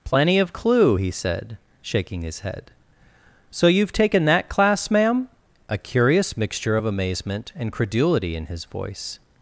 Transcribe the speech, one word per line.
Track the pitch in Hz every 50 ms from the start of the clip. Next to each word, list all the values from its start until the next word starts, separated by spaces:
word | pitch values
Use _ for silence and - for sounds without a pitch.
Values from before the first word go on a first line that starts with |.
| _
"Plenty | - - 135 147 170 185 196
of | 196 175 -
clue," | - - 226 247 247 208 139 104
he | 92 98 92
said, | 90 - - - 87 90 107 110 113 - _ _ _ _
shaking | - - - 107 90 - 98 87
his | 82 80 82 -
head. | - 98 - - - - _ _ _ _ _ _ - - _ _ _ - _ _ _ _
"So | - - -
you've | 175 180 196 208 185
taken | - - 214 214 220 190 160
that | 151 160 180 - -
class, | - - 202 202 208 185 - -
ma'am?" | 214 208 214 226 240 254 254 - _ _ _ _ _ _ _ -
a | 107
curious | 95 - - - 127 120 127 156 196 196 - -
mixture | - 110 104 - - - 113 110
of | 110 107
amazement | 110 101 98 95 92 92 - - 98 98 107 110 - -
and | 165 120 110
credulity | - - 120 95 104 113 143 175 170 117 95 85 82
in | 80 78
his | 73 87 80 -
voice. | _ - 92 95 98 101 - - - - - _ _ _ _